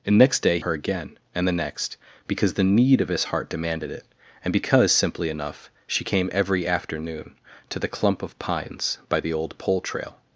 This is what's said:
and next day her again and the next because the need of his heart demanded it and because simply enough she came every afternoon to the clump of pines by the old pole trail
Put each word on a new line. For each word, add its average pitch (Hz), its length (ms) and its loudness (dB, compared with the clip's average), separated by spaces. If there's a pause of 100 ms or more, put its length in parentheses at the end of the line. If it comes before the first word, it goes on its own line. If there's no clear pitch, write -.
and 104 120 4
next 131 240 6
day 87 180 2
her 82 140 -2
again 80 400 -4 (220)
and 90 120 0
the 90 60 2
next 80 440 -4 (300)
because 101 280 0
the 101 80 0
need 113 380 4
of 80 80 0
his 85 160 -2
heart - 240 -4
demanded 80 420 -4
it 78 140 -10 (400)
and 90 80 -2
because 98 400 4
simply 87 360 0
enough 73 420 -8 (160)
she - 180 -6
came 92 280 0
every 92 340 0
afternoon 80 680 -4 (360)
to - 100 -8
the 95 100 -2
clump - 340 2
of - 160 -10
pines - 600 -4 (100)
by 80 120 2
the 82 120 -4
old 80 260 -4
pole 95 220 0
trail - 360 -10 (200)